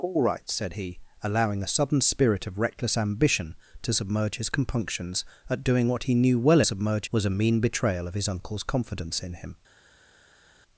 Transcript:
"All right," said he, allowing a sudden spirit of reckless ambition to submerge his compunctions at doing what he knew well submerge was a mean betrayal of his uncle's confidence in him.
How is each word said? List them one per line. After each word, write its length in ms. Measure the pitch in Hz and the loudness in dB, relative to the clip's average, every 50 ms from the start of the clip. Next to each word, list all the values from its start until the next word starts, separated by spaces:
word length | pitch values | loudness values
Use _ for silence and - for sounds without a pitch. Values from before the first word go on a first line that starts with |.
| - | -4
"All 200 | 185 185 160 123 | 0 2 4 4
right," 260 | 107 87 - - - | 4 2 0 -6 -8
said 240 | - - 110 90 85 | -6 -4 -4 -6 -4
he, 260 | 104 98 90 87 - - - - - | -6 -6 -6 -8 -10 -16 -18 -14 -6
allowing 400 | - 107 104 113 113 104 104 98 | -4 0 2 2 2 2 0 -2
a 60 | 98 | -4
sudden 340 | - - - 143 - 151 139 | -2 0 0 0 2 2 2
spirit 460 | - - - - 139 117 104 95 - | 2 0 2 4 4 4 4 2 -2
of 100 | 101 92 | -6 -4
reckless 400 | 98 113 113 - - 127 113 - | -2 -4 -4 -2 -4 -4 -2 0
ambition 580 | 117 107 104 104 107 147 143 - - 90 80 - - - _ - - - | 0 0 -2 2 2 2 2 2 0 -4 -8 -10 -16 -18 _ -16 -8 -4
to 100 | - 113 | -2 -2
submerge 440 | - 104 95 104 107 107 107 - | -2 -2 -2 -2 0 0 -2 -2
his 120 | - 113 - | -6 -6 -4
compunctions 760 | - - 127 - - 120 98 - - - 90 90 92 - - - - - _ | -2 -2 -2 0 -2 -2 -2 -2 -6 -6 -6 -6 -6 -6 -8 -8 -18 -20 _
at 160 | - 131 131 135 | -6 -6 -2 0
doing 260 | 131 123 123 120 120 | 2 2 4 2 2
what 160 | 123 117 - | 0 -2 0
he 100 | 131 123 | 2 4
knew 240 | 120 123 127 123 120 | 4 4 4 4 4
well 220 | 117 147 170 160 110 | 4 6 6 6 6
submerge 440 | - 110 95 104 107 107 107 - - | 4 0 -2 0 0 0 -2 -2 0
was 120 | - 113 101 | 0 0 2
a 60 | 101 | 2
mean 300 | 95 98 110 113 117 113 | 2 2 2 4 4 4
betrayal 480 | 110 117 - - - 110 92 87 87 | 2 0 0 0 0 0 0 0 -4
of 80 | 90 90 | -4 -4
his 120 | 104 101 | -4 -2
uncle's 360 | 107 95 92 - - 107 104 - | -2 -4 -4 -6 -8 -8 -6 -4
confidence 580 | - - 127 117 - 107 95 85 82 - - | -2 -2 -2 -2 -2 -6 -6 -6 -6 -6 -6
in 120 | - 87 90 | -6 -8 -10
him. 240 | - - 82 82 _ _ _ _ _ _ _ _ _ _ _ _ _ _ _ _ _ _ _ _ _ _ _ _ | -10 -12 -14 -14 _ _ _ _ _ _ _ _ _ _ _ _ _ _ _ _ _ _ _ _ _ _ _ _